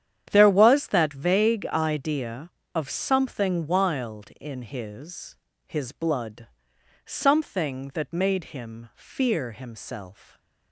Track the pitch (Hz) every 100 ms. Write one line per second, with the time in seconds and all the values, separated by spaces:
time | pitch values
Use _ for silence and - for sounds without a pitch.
0 | _ _ - 202 208 190 220 202 - 185
1 | 151 139 165 190 214 226 - 160 160 151
2 | 156 147 117 120 165 _ _ 165 143 -
3 | - 269 262 - 190 175 151 185 190 143
4 | 117 107 104 - 147 131 110 135 107 104
5 | 160 - - _ _ _ _ 156 123 -
6 | 165 135 113 107 117 _ _ _ _ _
7 | - - 277 302 - 196 151 131 135 160
8 | 147 170 196 190 - 139 117 113 117 _
9 | - - 254 180 123 107 127 110 - 113
10 | 92 - - _ _ _ _